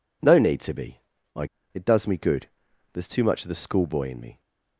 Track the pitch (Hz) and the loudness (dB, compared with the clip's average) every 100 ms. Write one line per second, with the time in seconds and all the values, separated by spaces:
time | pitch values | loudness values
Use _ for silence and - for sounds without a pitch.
0 | _ _ 139 170 98 69 - 67 62 - | _ _ 6 6 6 0 -6 -8 -10 -14
1 | _ _ _ - 73 _ _ 95 92 110 | _ _ _ -10 -10 _ _ -6 2 2
2 | - 92 - 69 - _ _ _ _ 90 | 2 -2 0 -2 -4 _ _ _ _ -12
3 | - - 110 - 87 85 - 98 82 73 | -6 0 0 0 -4 -8 -2 0 0 -2
4 | 67 60 58 - _ _ _ | -4 -8 -16 -20 _ _ _